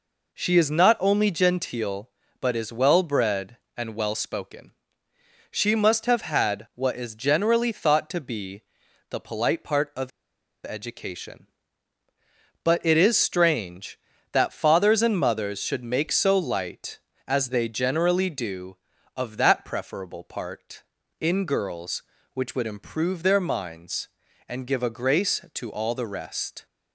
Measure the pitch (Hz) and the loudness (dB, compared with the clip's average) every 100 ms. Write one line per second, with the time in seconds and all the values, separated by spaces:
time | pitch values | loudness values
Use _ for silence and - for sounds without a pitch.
0 | _ _ _ - - 175 147 151 190 - | _ _ _ -8 2 4 4 4 4 6
1 | 196 202 208 170 180 180 - 120 104 98 | 2 4 2 4 2 2 -4 -4 -2 -4
2 | 110 _ _ _ 127 117 110 113 135 175 | -10 _ _ _ -2 -2 -4 2 4 4
3 | 165 143 110 98 98 - _ - 113 107 | 4 2 2 0 -4 -14 _ -8 -8 -2
4 | 107 107 - 107 95 - - _ _ _ | -2 -2 -4 -6 -6 -14 -20 _ _ _
5 | _ _ _ _ _ - 208 220 208 226 | _ _ _ _ _ -2 0 4 2 2
6 | - 233 165 147 110 101 113 - 131 120 | 0 0 2 0 0 -2 -8 -2 -2 -2
7 | 120 110 131 156 214 233 240 - 156 151 | -8 -4 0 2 2 2 0 0 2 2
8 | 151 175 127 110 95 98 _ _ _ _ | 0 -8 -4 -6 -6 -10 _ _ _ _
9 | _ 113 - 107 120 160 - 147 151 - | _ -10 -6 0 0 0 0 -2 0 -6
10 | 131 _ _ _ _ _ - 107 113 - | -8 _ _ _ _ _ -10 -8 -10 -8
11 | 101 90 - 95 - _ _ _ _ _ | -10 -8 -12 -16 -20 _ _ _ _ _
12 | _ _ _ _ _ _ 165 170 170 160 | _ _ _ _ _ _ 2 2 4 6
13 | 196 226 - 175 170 139 92 90 - - | 6 4 0 4 4 2 -4 -10 -14 -18
14 | _ _ _ 131 127 - 156 165 208 220 | _ _ _ 0 0 2 4 6 4 4
15 | 233 196 131 107 101 101 - 131 120 127 | 2 2 2 0 -2 -6 -4 -6 -2 -2
16 | 156 - 190 196 147 104 90 - - - | 0 0 2 2 0 -2 -4 -8 -16 -18
17 | _ _ - 139 127 123 117 110 127 151 | _ _ -2 -2 0 0 0 -2 -2 2
18 | 175 180 190 143 110 92 92 - _ _ | 2 2 0 -2 -6 -6 -10 -14 _ _
19 | _ - 120 107 139 190 - 107 - 101 | _ -6 -6 2 4 4 0 -6 -6 -8
20 | 92 90 - - 90 95 _ - _ _ | -8 -10 -8 -8 -8 -10 _ -20 _ _
21 | _ _ 160 190 175 131 98 87 87 - | _ _ -2 -2 0 -2 -2 -6 -8 -10
22 | _ _ _ - 127 131 110 104 - 156 | _ _ _ -6 -4 -2 -4 -6 -8 -2
23 | 175 180 175 196 175 117 90 82 85 - | -2 0 2 2 0 -2 -4 -10 -10 -10
24 | - _ _ _ - 123 127 131 120 117 | -10 _ _ _ -10 -10 -4 -2 -2 -2
25 | 127 156 202 - - - 117 104 110 120 | 0 2 0 -4 -8 -10 -8 -4 -2 -2
26 | 113 98 80 - - - _ _ _ | -4 -6 -8 -10 -10 -12 _ _ _